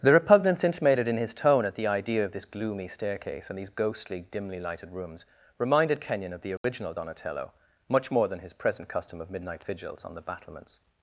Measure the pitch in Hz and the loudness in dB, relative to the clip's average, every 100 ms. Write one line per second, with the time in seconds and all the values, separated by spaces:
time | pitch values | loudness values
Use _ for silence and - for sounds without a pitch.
0 | 131 160 165 208 185 175 175 - 147 131 | 8 8 10 8 8 2 0 4 4 4
1 | 117 113 113 - 147 139 104 95 107 101 | 2 0 -2 2 4 4 2 -2 -2 -2
2 | 101 113 98 98 - 104 110 101 92 - | 0 0 0 -4 -10 -6 -4 -4 -8 -6
3 | 104 98 - 71 - 95 98 - 107 110 | -6 -4 -6 -8 -8 -10 -10 -2 -2 -2
4 | - 92 87 104 98 92 87 85 87 92 | -8 -10 -6 -8 -6 -8 -8 -8 -10 -10
5 | 87 82 - _ _ _ 123 147 160 147 | -10 -12 -20 _ _ _ 2 2 2 -2
6 | - 107 92 87 98 95 123 123 92 82 | -2 -6 -4 -10 -8 -4 -4 -4 -8 -6
7 | 82 80 82 73 64 _ _ _ _ 131 | -8 -8 -8 -8 -10 _ _ _ _ 0
8 | 131 123 101 90 90 - 117 98 87 90 | 2 2 2 -2 -10 -2 -2 -2 -6 -6
9 | - 85 82 95 90 82 - 90 85 - | -6 -12 -10 -8 -8 -10 -8 -8 -10 -12
10 | - 82 80 87 - 78 - - _ _ | -12 -12 -10 -10 -12 -16 -16 -20 _ _